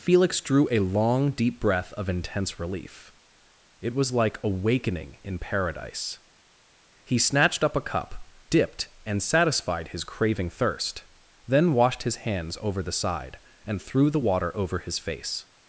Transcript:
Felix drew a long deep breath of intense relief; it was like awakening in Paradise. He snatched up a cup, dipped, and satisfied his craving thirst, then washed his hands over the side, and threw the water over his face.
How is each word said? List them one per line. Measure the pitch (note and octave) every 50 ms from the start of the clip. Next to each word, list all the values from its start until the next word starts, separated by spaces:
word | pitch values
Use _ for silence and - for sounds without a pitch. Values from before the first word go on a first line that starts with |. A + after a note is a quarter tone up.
Felix | - - F3+ F3+ F#3 F3 - -
drew | - - C3+ C#3 D3+ -
a | B2+ A2 G2
long | F#2 F#2+ G#2 A2 A#2 B2 C3 C#3 C#3+
deep | C3+ - A#2 A#2+ A#2 -
breath | - G#2 F#2+ F2+ F2+ - -
of | - G2 F#2+
intense | F2+ F2 E2 - - G2+ G2 - - -
relief; | E2+ F2 F#2+ F2 - - - - - - _ _ _ _ _ _ _ _ _ _ _ _ _ _
it | F#2 A#2+ A#2+
was | C3+ C#3 B2+
like | B2 A#2+ A2+ G#2+ - - -
awakening | G#2+ F#2+ F#2 F#2+ A2 B2 C3 - A2+ F#2 D#2+ C#2+ C#2+ - - -
in | G2 F#2
Paradise. | F2 - - G#2 G2 F#2 E2+ D2+ C2+ B1+ A#1+ - - - - - - _ _ _ _ _ _ _ _ _ _ _ _ _ _ _ _ _
He | - B2+ A#2
snatched | - - C#3 C#3 D3+ F3 - - D#3
up | D3 -
a | C#3 -
cup, | - - F#2 - - - - - - - - - -
dipped, | C#3 C3+ A#2+ - - - - - - - -
and | A2 G#2 G2+
satisfied | - - - E3 E3+ D#3+ - - - - F2 E2 E2 -
his | - E2+ -
craving | - - - A2+ A2 A2 G2+ F#2 F2
thirst, | - - B2+ G#2 D2+ - - - - - - - - - _ _ _ _ -
then | - B2+ D3 E3+ F3+ C#3+
washed | A#2+ A#2+ B2+ - -
his | - B2 A2+
hands | - - A#2+ G#2 F2+ E2 E2 - -
over | G#2+ G#2+ F#2 G2
the | F2 F2
side, | E2 - - F#2+ E2+ D2+ C2 C2 - - - - - _ -
and | G#2+ G#2+ F#2
threw | - - - C3 C#3+ D3+
the | D3
water | D3+ B2 G#2 F#2 F#2 F2 E2+ -
over | G#2 G2 F2 F#2 F2
his | - F#2 E2+
face. | - - E2+ D#2+ B1 - - - - - _ _ _ _